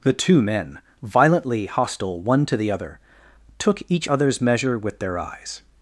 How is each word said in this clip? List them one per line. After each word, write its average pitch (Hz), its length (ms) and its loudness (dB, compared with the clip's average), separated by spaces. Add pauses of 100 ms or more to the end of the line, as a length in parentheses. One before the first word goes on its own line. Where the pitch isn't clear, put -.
The 131 100 2
two 165 280 4
men, 98 380 -2 (220)
violently 123 640 2
hostile 95 540 -4
one 131 260 2
to 131 100 -2
the 107 160 0
other, 90 280 -8 (580)
took 208 300 0
each 170 200 0
other's 139 320 0
measure 123 380 0
with 104 220 -8
their 92 180 -4
eyes. - 440 -12 (200)